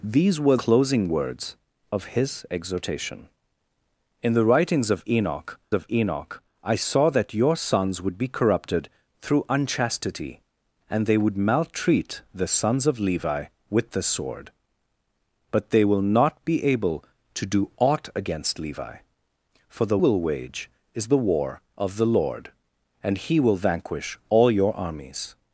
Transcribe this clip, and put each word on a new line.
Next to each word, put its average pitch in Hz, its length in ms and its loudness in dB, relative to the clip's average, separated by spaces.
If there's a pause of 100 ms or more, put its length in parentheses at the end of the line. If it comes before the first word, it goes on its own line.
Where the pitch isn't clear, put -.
These 151 360 2
were 139 180 4
closing 120 500 2
words 67 480 -4 (380)
of - 240 -6
his 135 340 -4
exhortation: 87 760 -6 (920)
"In 117 120 0
the 117 120 4
writings 123 460 2
of 92 160 -2
Enoch 98 540 -2 (120)
of 95 160 -4
Enoch 95 540 -4 (180)
I 110 120 -2
saw 139 340 0
that 131 240 0
your 135 240 0
sons 95 460 -2
would 92 160 -4
be 131 100 -4
corrupted 90 600 0 (280)
through - 300 0
unchastity, 120 960 -4 (480)
and 107 160 0
they 107 100 4
would 104 220 2
maltreat 117 840 0 (140)
the 92 120 -2
sons 127 380 0
of 143 140 0
Levi 80 480 -2 (240)
with 113 220 -2
the 92 100 -2
sword. - 480 -6 (1000)
But 104 200 -2
they 107 140 6
will 101 200 2
not 117 400 2
be 165 180 0
able 104 400 0 (300)
to - 140 -8
do 101 320 0
aught 139 360 0
against 87 440 -6
Levi, 69 380 -10 (720)
for - 180 -2
the 101 120 2
will 101 240 4
wage 69 500 -6 (240)
is 110 140 -6
the 131 160 4
war 76 380 0 (160)
of 95 180 -4
the 113 120 2
Lord, 85 440 0 (500)
and 101 160 -2
he 165 220 0
will 113 180 4
vanquish 85 680 -4
all 117 240 6
your 98 240 2
armies. 78 600 -10 (180)